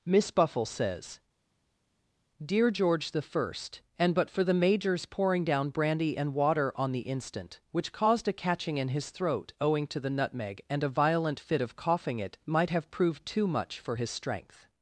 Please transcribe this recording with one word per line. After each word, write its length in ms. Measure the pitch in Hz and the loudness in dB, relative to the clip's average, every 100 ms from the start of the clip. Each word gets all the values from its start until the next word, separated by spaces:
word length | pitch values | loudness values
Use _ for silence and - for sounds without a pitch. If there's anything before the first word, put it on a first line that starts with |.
Miss 260 | - 190 208 | 4 4 4
Buffle 340 | - 160 127 | 2 2 2
says' 540 | 110 - 107 87 - - _ _ _ _ _ _ _ _ _ _ _ _ | -4 -2 -2 -2 -12 -18 _ _ _ _ _ _ _ _ _ _ _ _
Dear 260 | 151 202 233 | 0 4 4
George 400 | 196 185 165 - | 4 2 2 0
the 100 | 156 | -4
First' 600 | - 165 107 - - - _ - | -2 -2 -2 -6 -14 -16 _ 0
and 160 | 175 | 2
but 140 | 170 - | 2 0
for 160 | - | 0
the 80 | 185 | 2
Major's 520 | 180 175 190 190 175 | 4 4 2 0 -2
pouring 380 | - - 190 180 | -4 -2 2 2
down 260 | 170 139 143 | 2 0 0
brandy 480 | 160 151 160 160 143 | 0 0 2 0 0
and 160 | 147 | -2
water 380 | 139 143 156 135 - | 2 2 2 0 -2
on 160 | 135 | -2
the 160 | 127 - | -2 -4
instant 500 | 135 - 104 87 - _ | -6 -6 -10 -12 -18 _
which 180 | 165 - | -6 -6
caused 380 | - 220 233 - | 0 2 2 0
a 40 | |
catching 440 | - 185 170 - 147 | -2 -2 -2 -2 -2
in 100 | 131 | -2
his 220 | 143 - | -2 -6
throat 420 | - 180 120 - _ | -4 0 0 -4 _
owing 260 | 147 151 147 | 0 2 -2
to 120 | 143 | -4
the 100 | 135 | -2
nutmeg 520 | 139 131 123 104 101 _ | -2 -2 -2 -6 -8 _
and 120 | 143 | -2
a 140 | 143 | 0
violent 460 | 131 151 165 160 147 | 2 2 2 0 -4
fit 200 | - 151 | -2 -2
of 160 | 120 - | -2 -4
coughing 440 | - 170 - 120 | 0 0 0 -4
it 180 | 95 - - | -6 -8 -2
might 240 | 160 170 | 0 0
have 220 | 170 - | -2 -4
proved 340 | - 175 151 - | 0 0 0 -4
too 220 | 214 202 | -2 0
much 320 | 139 92 - | 0 -4 -10
for 160 | - | -6
his 160 | 117 117 | -4 -4
strength. 580 | - 139 101 - - _ _ | -4 -6 -6 -8 -20 _ _